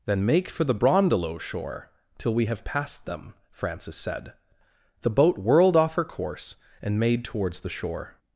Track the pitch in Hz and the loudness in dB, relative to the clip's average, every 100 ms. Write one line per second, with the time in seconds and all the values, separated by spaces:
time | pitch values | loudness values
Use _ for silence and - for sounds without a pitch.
0 | - 101 101 165 180 - 147 107 123 180 | 0 0 2 2 0 -4 -2 4 4 4
1 | 196 104 82 82 - 90 78 - - _ | 4 2 -2 -6 -8 -8 -6 -10 -14 _
2 | _ - 123 113 110 113 - 143 143 - | _ -4 -2 0 0 -2 -4 -6 -4 -8
3 | - 82 - - _ - 87 82 - - | -8 -10 -12 -20 _ -8 -6 -6 -6 -6
4 | - 82 85 - _ _ _ _ _ _ | -6 -6 -10 -20 _ _ _ _ _ _
5 | 120 110 165 175 98 151 185 165 156 - | 0 4 4 4 4 6 6 6 2 -2
6 | 160 - 80 - - - _ _ 107 104 | -6 -6 -8 -6 -10 -12 _ _ -2 0
7 | 117 120 123 110 95 - 90 - 85 82 | 2 0 -2 -4 -4 -4 -10 -6 -6 -6
8 | - _ _ | -10 _ _